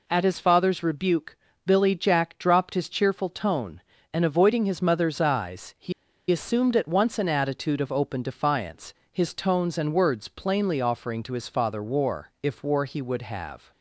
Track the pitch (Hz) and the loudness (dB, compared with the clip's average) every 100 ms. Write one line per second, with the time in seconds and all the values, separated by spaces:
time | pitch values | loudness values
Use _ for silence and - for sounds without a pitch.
0 | _ 175 185 175 180 175 190 180 165 147 | _ 0 0 0 4 4 4 0 -2 -2
1 | 185 170 - _ _ _ - 190 196 185 | 0 0 -2 _ _ _ 2 4 4 2
2 | 202 170 170 - 180 175 - 185 - - | 2 2 0 -2 4 4 4 -6 -6 0
3 | 196 190 180 - 214 156 101 78 _ _ | 0 0 -6 -2 -2 0 -4 -12 _ _
4 | _ 165 165 147 196 233 202 180 180 165 | _ 0 2 6 4 4 0 0 0 2
5 | 165 - 156 127 90 92 - _ - - | 0 2 0 0 -4 -12 -16 _ -10 -10
6 | _ _ - 170 - 240 254 226 156 180 | _ _ -2 -2 0 0 2 2 0 0
7 | 233 - 185 147 139 131 - 147 139 139 | 0 0 0 0 0 -2 -2 -2 -2 -2
8 | 143 127 123 - 147 139 87 80 - _ | -2 -4 -6 -2 0 0 -4 -12 -20 _
9 | _ - 170 - 196 180 175 165 151 160 | _ -4 -4 -2 0 0 0 -2 -2 2
10 | 175 113 - - 185 196 202 147 120 120 | 0 0 -8 -8 -4 -2 0 0 0 -2
11 | 123 113 113 123 - 131 113 107 107 143 | -4 -6 -4 -6 -4 -2 -2 -2 -4 -2
12 | 131 80 - _ 143 - 143 143 139 151 | 0 -2 -8 _ -6 -4 -2 -2 -2 -6
13 | 127 123 - 104 80 64 - _ | -4 -6 -4 -8 -8 -12 -20 _